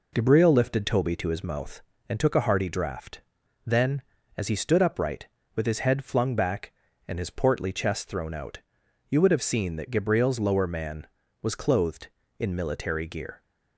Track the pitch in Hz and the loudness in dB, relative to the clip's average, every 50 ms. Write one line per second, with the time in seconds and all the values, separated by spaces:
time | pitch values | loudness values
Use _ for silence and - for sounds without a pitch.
0 | _ _ _ 123 113 127 139 160 175 170 147 123 117 - - 110 104 - - 101 | _ _ _ 0 4 6 8 8 8 8 6 6 4 2 -2 -2 -2 2 0 2
1 | 82 85 85 - - 82 82 78 - 87 76 71 69 - - - _ _ _ _ | 2 0 -2 -2 -2 -2 -2 -2 -4 -6 -6 -6 -8 -10 -14 -18 _ _ _ _
2 | _ - 113 107 - 147 - 143 104 120 101 95 98 87 80 92 85 73 64 - | _ -8 -4 0 0 2 2 2 2 2 2 2 0 -2 -2 -4 -4 -4 -6 -10
3 | - - - - _ _ _ _ _ _ _ _ _ 110 113 117 127 131 139 139 | -14 -18 -20 -20 _ _ _ _ _ _ _ _ _ 0 2 2 2 2 -2 -4
4 | _ _ _ _ _ _ _ - - - 110 - - - 156 180 185 165 - - | _ _ _ _ _ _ _ -8 -4 -4 -4 -4 2 2 4 4 4 2 2 -2
5 | 85 76 69 - - _ _ _ _ _ _ - 107 117 110 - - 127 135 139 | -4 -4 -4 -8 -12 _ _ _ _ _ _ -2 -2 -2 -2 0 0 0 0 0
6 | - - - 127 123 131 123 107 95 90 98 101 - - _ _ _ _ _ _ | -2 -2 0 0 0 2 0 0 0 -2 -2 -6 -10 -18 _ _ _ _ _ _
7 | _ - 90 87 90 - _ - - 131 131 - 80 95 92 - - 107 95 - | _ -8 -6 -6 -6 -6 _ 0 2 2 2 2 -2 -6 -4 -2 -2 -2 -2 -2
8 | - - - 92 80 80 82 76 67 55 - - _ _ _ _ _ _ _ _ | -6 -6 -6 -6 -6 -4 -6 -8 -10 -10 -14 -16 _ _ _ _ _ _ _ _
9 | _ _ 135 147 180 190 175 127 - - - 113 98 90 82 80 76 - 120 107 | _ _ 2 4 4 4 4 2 0 -2 -2 -2 -2 -2 -4 -6 -8 -2 -4 -2
10 | 98 107 107 113 123 131 131 117 107 101 98 98 95 85 85 82 80 76 78 76 | 0 2 2 2 2 2 0 0 0 2 2 2 0 0 -2 -6 -6 -6 -8 -10
11 | - _ _ _ _ _ _ _ - 110 - - - - 135 104 87 82 - - | -12 _ _ _ _ _ _ _ -6 -6 -6 -2 0 2 2 2 2 0 -2 -8
12 | - - _ _ _ _ _ _ 117 101 90 90 87 76 78 - - 90 80 78 | -20 -20 _ _ _ _ _ _ -4 -2 -2 -2 -2 -4 -4 -4 -4 -4 -4 -4
13 | 82 82 - 80 - - - _ _ _ _ _ _ _ _ | -4 -6 -8 -10 -10 -10 -14 _ _ _ _ _ _ _ _